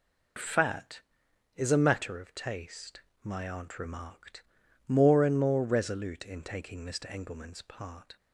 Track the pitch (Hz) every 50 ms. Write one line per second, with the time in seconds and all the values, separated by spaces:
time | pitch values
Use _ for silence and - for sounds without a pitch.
0 | _ _ _ _ _ _ _ - - - - 165 160 123 - - - _ - -
1 | _ _ _ _ _ _ _ _ _ _ _ - 131 123 147 147 147 151 123 -
2 | - - 95 87 92 - _ - - 131 110 90 85 - - - - - _ -
3 | _ _ _ _ _ 107 98 95 92 92 90 90 87 87 - - 87 82 85 85
4 | 85 82 - _ - - - - _ _ _ _ _ _ _ _ _ - 131 135
5 | 139 143 151 147 147 143 143 139 139 135 135 135 127 113 120 117 101 - 101 98
6 | 101 95 85 - - 98 95 87 82 - - 95 - - - 85 85 87 85 -
7 | - - 98 98 92 87 87 80 80 82 87 - - - - - 101 90 85 85
8 | - _ - _ _ _